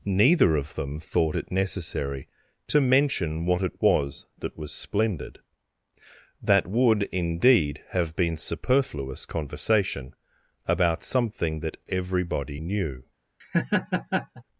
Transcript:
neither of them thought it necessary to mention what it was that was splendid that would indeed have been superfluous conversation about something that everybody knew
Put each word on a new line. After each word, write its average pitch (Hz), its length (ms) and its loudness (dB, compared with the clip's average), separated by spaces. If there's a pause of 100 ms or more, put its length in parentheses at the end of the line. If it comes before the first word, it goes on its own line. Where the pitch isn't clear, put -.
neither 101 520 4
of 69 200 -2
them 71 240 -4
thought 80 380 0
it 82 160 -4
necessary 80 760 -4 (400)
to 151 100 2
mention 127 680 0
what 90 180 2
it 90 180 -2
was 78 460 0 (100)
that - 200 -6
was 76 160 -6
splendid 92 640 -4 (1000)
that 104 260 2
would 110 360 2
indeed 85 840 2
have 85 260 -2
been 82 220 0
superfluous 76 880 -2
conversation 80 920 -2 (520)
about 85 360 2
something 87 580 -2
that 78 160 -4 (120)
everybody 85 720 -2
knew 80 480 -4 (1500)